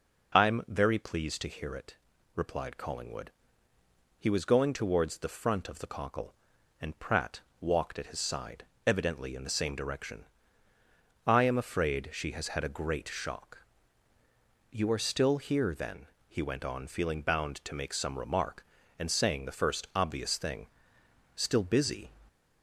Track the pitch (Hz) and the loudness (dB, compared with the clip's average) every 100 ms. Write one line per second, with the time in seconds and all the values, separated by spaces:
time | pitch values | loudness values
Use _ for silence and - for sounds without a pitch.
0 | _ _ _ 95 107 113 - 95 107 110 | _ _ _ 6 6 2 -2 4 4 4
1 | - 85 78 - 82 - 73 67 - - | -2 -4 -2 -4 -8 -6 -8 -8 -12 -20
2 | _ _ _ - - 147 131 - - 135 | _ _ _ -6 -4 -4 -6 -6 -6 -6
3 | 117 110 - _ _ _ _ _ _ _ | -8 -10 -12 _ _ _ _ _ _ _
4 | _ _ 117 98 - 123 139 131 101 87 | _ _ 2 2 6 6 6 0 2 4
5 | 80 - 78 - 117 98 - - - - | 4 -2 -8 -2 0 0 -2 -10 -10 -8
6 | 69 - - _ _ _ _ _ 80 - | -8 -8 -10 _ _ _ _ _ -8 -8
7 | - 98 60 - _ _ 82 85 78 - | 0 0 0 -12 _ _ 2 2 2 -6
8 | - - - 69 58 57 - _ - 95 | -8 -6 -4 -4 -6 -14 -18 _ 2 2
9 | 87 71 65 64 67 - 76 69 69 67 | 0 -2 -8 -8 -4 -2 -2 -2 -4 -6
10 | - 53 - _ _ _ _ _ _ _ | -8 -12 -16 _ _ _ _ _ _ _
11 | _ _ - 117 127 123 - - 78 69 | _ _ 6 6 6 4 0 2 2 2
12 | 67 - 82 82 - - 73 71 78 76 | -4 -6 -6 -4 -4 -2 -4 -4 -2 -2
13 | - - - - - - _ _ _ _ | -4 -8 -6 -8 -12 -20 _ _ _ _
14 | _ _ _ _ _ _ _ 107 107 113 | _ _ _ _ _ _ _ -2 2 2
15 | - - 131 143 - 143 110 78 60 95 | 0 4 4 4 0 0 0 -2 -8 -8
16 | 67 _ _ - 71 67 67 65 65 - | -18 _ _ -4 -4 -4 -6 -6 -8 -2
17 | 85 78 73 80 73 71 - 73 69 - | 0 0 2 2 0 -6 -8 -6 -6 -4
18 | 76 67 60 90 - - _ _ _ - | -4 -4 0 0 0 -6 _ _ _ -8
19 | 82 - 113 69 67 - 78 - - 95 | -2 2 2 0 -6 0 0 0 -4 0
20 | 90 69 60 - 82 57 - _ _ _ | 0 -2 -4 -4 -4 -6 -12 _ _ _
21 | _ _ _ - - 120 92 123 139 107 | _ _ _ -6 2 2 4 2 2 -4
22 | 98 - - _ _ _ | -12 -20 -20 _ _ _